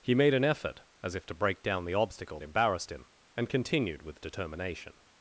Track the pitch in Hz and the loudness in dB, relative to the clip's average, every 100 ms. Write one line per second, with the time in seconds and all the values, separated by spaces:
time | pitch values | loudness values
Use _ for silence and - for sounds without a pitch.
0 | - 123 143 135 139 147 71 - - _ | 4 6 6 6 4 2 -4 -8 -20 _
1 | 92 90 - 85 104 95 107 92 87 95 | -6 -6 -8 0 0 2 -2 -2 0 2
2 | 107 - 92 78 76 92 113 90 - 76 | 0 -2 -10 -10 -2 2 4 2 -4 -12
3 | - _ _ - 117 131 120 160 104 73 | -14 _ _ -4 0 0 0 0 0 -4
4 | 78 - - - 85 78 92 80 80 - | -10 -10 -10 -6 -6 -4 -6 -6 -12 -20
5 | _ _ | _ _